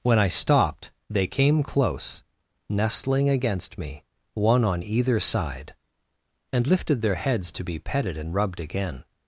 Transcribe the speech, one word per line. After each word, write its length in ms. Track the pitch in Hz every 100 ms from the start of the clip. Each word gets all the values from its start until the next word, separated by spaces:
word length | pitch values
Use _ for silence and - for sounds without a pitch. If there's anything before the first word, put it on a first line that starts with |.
When 140 | 123 113
I 120 | 98
stopped 600 | - - 143 82 - - _ _
they 160 | 104 95
came 340 | - 139 156
close, 600 | 143 143 110 67 - - _ _ _ _ -
nestling 640 | 101 107 - - 135 139
against 480 | 135 123 95 - -
me, 260 | 76 71 _ _ _
one 300 | - 104 123
on 180 | 110 87
either 380 | 98 110 123 113
side, 560 | - 113 76 65 69 - _ _ _ _ _ _ _
and 120 | 127
lifted 360 | 120 180 - 131
their 140 | 107
heads 360 | 90 135 117 87
to 120 | -
be 160 | 90 80
petted 360 | - 139 101 78
and 160 | 80
rubbed 280 | 92 101 87
again. 420 | 80 95 95 65 - _